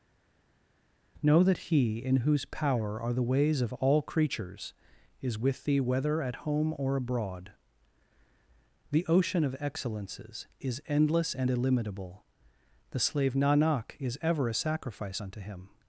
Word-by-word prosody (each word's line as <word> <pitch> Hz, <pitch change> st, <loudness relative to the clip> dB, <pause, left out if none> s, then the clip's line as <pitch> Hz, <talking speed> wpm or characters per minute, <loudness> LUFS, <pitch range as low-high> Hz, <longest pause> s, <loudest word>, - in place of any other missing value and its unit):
Know 150 Hz, +3 st, +7 dB
that 185 Hz, -1 st, +4 dB
He 125 Hz, -7 st, +1 dB
in 130 Hz, 0 st, +3 dB
whose 145 Hz, +2 st, +2 dB
power 120 Hz, -8 st, -2 dB
are 120 Hz, +1 st, -2 dB
the 125 Hz, +1 st, 0 dB
ways 140 Hz, +4 st, +2 dB
of 125 Hz, 0 st, -1 dB
all 135 Hz, +4 st, +3 dB
creatures, 145 Hz, -, -3 dB, 0.5 s
Is 120 Hz, -5 st, -3 dB
with 130 Hz, +3 st, -1 dB
thee 140 Hz, -1 st, +2 dB
whether 135 Hz, +5 st, 0 dB
at 125 Hz, -1 st, -5 dB
home 155 Hz, +1 st, 0 dB
or 135 Hz, 0 st, -1 dB
abroad. 105 Hz, -7 st, -4 dB, 1.4 s
The 155 Hz, +4 st, +2 dB
Ocean 175 Hz, 0 st, +3 dB
of 135 Hz, -2 st, -2 dB
excellences 120 Hz, -8 st, -6 dB
is 130 Hz, +1 st, -4 dB
endless 155 Hz, +2 st, +2 dB
and 130 Hz, -1 st, -1 dB
illimitable; 110 Hz, -7 st, -2 dB, 0.6 s
The -, -, -4 dB
slave 135 Hz, -3 st, +2 dB
Nanak 145 Hz, -1 st, +2 dB
is 130 Hz, -2 st, -4 dB
ever 160 Hz, -5 st, +1 dB
a 115 Hz, -, -2 dB
sacrifice 110 Hz, -9 st, -3 dB
unto 100 Hz, +1 st, -10 dB
Him. 100 Hz, -2 st, -11 dB
130 Hz, 140 wpm, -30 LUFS, 115-150 Hz, 1.4 s, Know